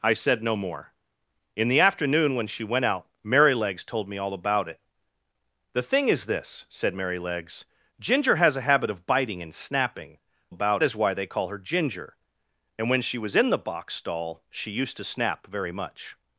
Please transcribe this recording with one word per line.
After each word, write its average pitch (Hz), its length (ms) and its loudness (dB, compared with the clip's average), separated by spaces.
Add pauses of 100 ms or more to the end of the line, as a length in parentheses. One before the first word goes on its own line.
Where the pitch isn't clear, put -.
I 113 100 4
said 120 280 2
no 113 140 0
more. 87 380 -6 (600)
In 110 120 0
the 131 120 4
afternoon, 156 540 4
when 117 140 -2
she - 160 -8
went 120 220 0
out, 98 200 0 (180)
Merrylegs 117 640 4
told 107 240 -4
me 101 80 -6
all 98 160 -2
about 98 340 0
it. 80 120 -12 (960)
"The 123 100 0
thing 277 240 2
is 151 180 2
this," - 440 -4
said 98 260 -2
Merrylegs, 87 720 -4 (340)
"Ginger 240 380 2
has 156 200 6
a 123 100 -2
habit 135 220 4
of 98 160 -8
biting 117 380 0
and 80 100 -10
snapping; 90 640 -4 (320)
about 101 340 0
is 135 140 0
why 104 180 2
they 92 140 -4
call 95 220 -4
her 104 100 -8
Ginger, 107 580 -4 (580)
and 113 140 -2
when 127 140 2
she 123 160 -4
was 107 160 -4
in 240 160 4
the 139 120 0
box 87 300 -8
stall, 82 560 -6
she - 220 -8
used 127 260 -4
to 101 60 -10
snap 107 420 -4
very 95 260 -4
much. - 440 -10 (240)